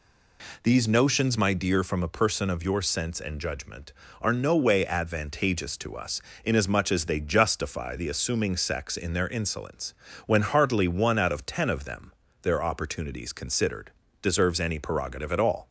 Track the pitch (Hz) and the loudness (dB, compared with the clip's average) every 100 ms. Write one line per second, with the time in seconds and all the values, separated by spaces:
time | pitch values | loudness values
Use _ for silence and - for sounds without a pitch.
0 | _ _ _ _ - - 117 123 113 113 | _ _ _ _ -18 -2 4 4 6 4
1 | 139 - 131 113 101 92 90 95 90 92 | 4 2 0 2 2 2 2 2 2 -2
2 | 85 - 107 - 98 85 85 101 92 - | -2 2 0 2 -2 -2 0 0 0 -2
3 | 82 82 - 76 80 73 - 55 - - | -4 -6 -8 -6 -6 -8 -12 -16 -18 -20
4 | - - 110 123 139 165 123 98 - 85 | -20 -2 -2 0 2 4 4 4 2 -2
5 | 85 82 73 - 95 85 71 - 57 57 | -2 -6 -8 -2 0 0 -4 -8 -8 -10
6 | - - - - - 110 98 101 95 90 | -8 -8 -10 -10 2 2 4 2 2 -2
7 | 78 78 73 101 110 - 71 - 62 71 | 0 -4 2 4 4 2 -4 -6 -8 -6
8 | 82 - - 117 104 90 - 65 - - | -4 -2 -2 0 0 -2 -2 -4 -6 -8
9 | 85 85 92 117 101 - 50 - - _ | -4 -2 -2 -2 -4 -6 -10 -12 -12 _
10 | - - - 107 104 151 139 113 90 87 | -20 -16 2 2 4 4 4 4 2 4
11 | 117 110 90 73 - - 147 76 69 53 | 2 4 2 0 -6 -2 -2 -2 -6 -12
12 | - _ _ _ 92 80 82 78 78 - | -16 _ _ _ 0 0 0 -4 -6 -6
13 | 73 65 60 - 65 - 76 55 - _ | -6 -8 -10 -10 -4 0 0 -2 -14 _
14 | _ _ 95 90 90 85 85 78 - 78 | _ _ 0 4 2 2 -2 -2 -2 -2
15 | 69 67 73 87 110 - - | -4 -8 -2 2 2 0 -8